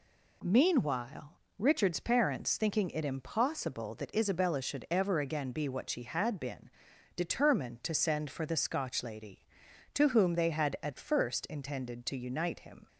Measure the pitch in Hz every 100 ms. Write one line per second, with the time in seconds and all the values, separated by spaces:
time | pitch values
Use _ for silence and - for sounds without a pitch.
0 | _ _ _ _ 170 214 349 311 147 127
1 | 120 156 139 - _ - 233 311 185 165
2 | - 240 165 127 - - 220 214 185 156
3 | 147 131 - 214 262 311 160 127 107 113
4 | 139 214 208 170 180 147 - 131 - 180
5 | 190 165 143 151 131 123 143 127 - -
6 | 117 160 220 196 127 98 - - - -
7 | _ - 175 - 294 226 123 120 - 156
8 | - 151 151 - 151 160 - 156 127 -
9 | 120 107 107 - _ - - - - -
10 | 294 226 180 170 165 156 147 - 151 -
11 | - 294 123 - - 147 139 139 123 120
12 | 120 135 123 131 170 - - - -